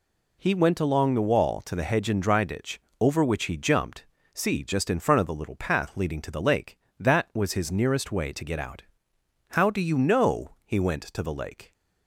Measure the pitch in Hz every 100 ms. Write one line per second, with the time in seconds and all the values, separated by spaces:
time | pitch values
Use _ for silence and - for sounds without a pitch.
0 | _ _ _ _ 185 190 165 175 151 139
1 | 139 123 107 113 76 52 - 90 80 110
2 | 104 101 95 107 92 71 - - _ _
3 | 123 156 139 104 - 80 98 143 65 -
4 | - _ _ - 220 117 65 95 - 85
5 | - 143 82 78 76 - - 151 69 -
6 | 90 78 80 78 107 147 - - _ _
7 | 117 160 - 107 98 98 82 95 127 135
8 | - 98 71 - 76 80 65 - _ _
9 | _ _ _ _ _ - 202 208 170 151
10 | 135 247 208 62 - - _ 104 92 76
11 | - - 80 71 55 - - _ _ _